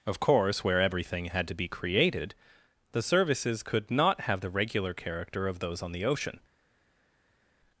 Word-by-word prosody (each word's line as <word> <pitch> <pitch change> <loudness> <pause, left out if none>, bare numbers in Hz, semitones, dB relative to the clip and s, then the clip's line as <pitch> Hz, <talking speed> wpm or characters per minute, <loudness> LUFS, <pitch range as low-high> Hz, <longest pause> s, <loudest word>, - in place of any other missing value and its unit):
Of - - -3
course, 100 +1 +4
where 90 -2 +3
everything 90 -2 0
had 90 0 -2
to - - -7
be 90 - -3
created, - - +1 0.6
the 115 - -1
services 135 - +2
could 110 -1 -2
not 165 +10 +4
have 95 -1 -1
the 95 - -5
regular 100 -1 -1
character 85 +3 -5
of 95 -2 -5
those 90 +1 -5
on 90 - -7
the 85 +1 -5
ocean. - - -1
95 Hz, 160 wpm, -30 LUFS, 90-110 Hz, 0.6 s, course